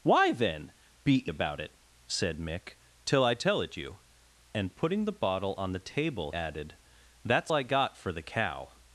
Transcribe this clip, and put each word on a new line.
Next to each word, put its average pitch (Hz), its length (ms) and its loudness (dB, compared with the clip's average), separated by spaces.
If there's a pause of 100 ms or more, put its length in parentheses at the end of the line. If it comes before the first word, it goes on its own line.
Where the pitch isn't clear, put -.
"Why, 330 280 6
then, 85 420 -2 (300)
be 135 280 4
about 76 320 -2
it," 78 140 -10 (340)
said 80 320 -2
Mick, 82 360 -8 (300)
"till 135 200 4
I 120 100 4
tell 180 260 0
it 82 140 -4
you." 73 240 -10 (560)
And 98 220 -2
putting 202 300 0
the 208 60 -2
bottle 95 440 0
on 95 160 -4
the 92 100 -4
table, 117 480 -4
added, 78 460 -6 (480)
"That's 131 280 2
I 143 120 2
got 135 320 0
for - 160 -6
the 80 100 -6
cow." 73 480 -4 (240)